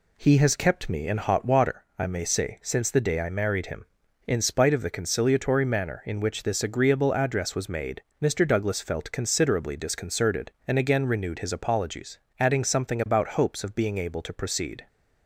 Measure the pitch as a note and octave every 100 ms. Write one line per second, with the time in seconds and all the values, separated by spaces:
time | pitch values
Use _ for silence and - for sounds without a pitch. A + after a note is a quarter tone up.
0 | _ _ D3+ C#3+ C#3+ - F3+ - - D#2
1 | D#2 G#2+ - G2 A#2+ C3 B2 - _ -
2 | F#2 F2+ E2+ - D#2 - - B2+ A#2 C3+
3 | G#2 E2 E2+ G2 G#2 G2 - - - _
4 | _ _ - A#2+ G2+ - C3+ C#3+ F2 -
5 | E2+ - A#2+ C3 - C3+ C3 A2 F2 -
6 | - G#2 G#2+ - - G2 G#2+ A#2+ C3 C3+
7 | C#3 B2+ C3+ G#2+ F2 F#2 G2 E2 C2 C2
8 | _ _ D3+ C#3+ E3 G#2+ G2+ F#2 - D#2+
9 | - - A#2+ - D3+ F#2 D2 D2 D#2 -
10 | F2 - A2+ D#2+ - _ - C3 C3 C3+
11 | C3 A2+ F2+ D#2+ F2+ F2+ - A2+ F2 -
12 | - - _ _ B2+ C3+ B2 C3+ C3 A#2
13 | A2 A2+ - - C3 - G2 A2 A2 G2
14 | F2 D#2+ - - F#2+ - D2+ - - _
15 | _ _